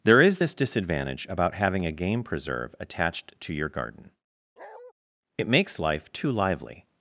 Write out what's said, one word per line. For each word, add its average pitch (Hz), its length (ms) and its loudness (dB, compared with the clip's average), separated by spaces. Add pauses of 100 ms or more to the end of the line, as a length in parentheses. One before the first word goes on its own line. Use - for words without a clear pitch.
There 113 180 10
is 185 180 4
this 165 180 -2
disadvantage 82 720 -2
about 90 280 0
having 95 280 0
a 82 60 0
game 90 320 -2
preserve 67 580 -6
attached - 600 -4
to - 120 -10
your 76 160 -4
garden: - 440 -10 (1300)
it 107 100 -4
makes 151 300 2
life 78 340 -2
too - 180 -2
lively. 90 540 -2 (160)